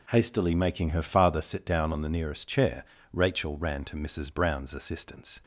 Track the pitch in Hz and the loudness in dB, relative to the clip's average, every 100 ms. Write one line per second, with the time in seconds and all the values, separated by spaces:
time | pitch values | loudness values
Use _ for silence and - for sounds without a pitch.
0 | - 117 104 113 87 85 90 - 80 82 | 4 4 4 2 2 4 2 0 0 0
1 | 78 98 90 76 - - - 82 78 76 | 2 6 6 4 -4 -6 -2 0 0 -2
2 | 76 82 78 73 - - 123 62 - - | -2 -2 -2 -4 -2 2 0 0 -14 -20
3 | _ 80 92 - 78 73 82 71 67 76 | _ 2 2 2 -6 -4 -4 -4 -6 -6
4 | 76 - 69 - 85 71 67 73 - 78 | -6 -6 -6 0 0 0 -6 -10 -8 -8
5 | - - - - | -10 -12 -14 -14